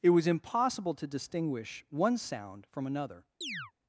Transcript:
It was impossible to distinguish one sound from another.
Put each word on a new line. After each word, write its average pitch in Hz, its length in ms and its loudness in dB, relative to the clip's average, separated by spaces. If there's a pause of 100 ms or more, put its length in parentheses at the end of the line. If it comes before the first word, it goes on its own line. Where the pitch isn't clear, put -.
It 175 60 8
was 170 160 8
impossible 180 680 0
to 156 100 -6
distinguish 143 840 -4
one 202 280 2
sound 101 540 -8
from 135 140 -6
another. 131 400 -6 (640)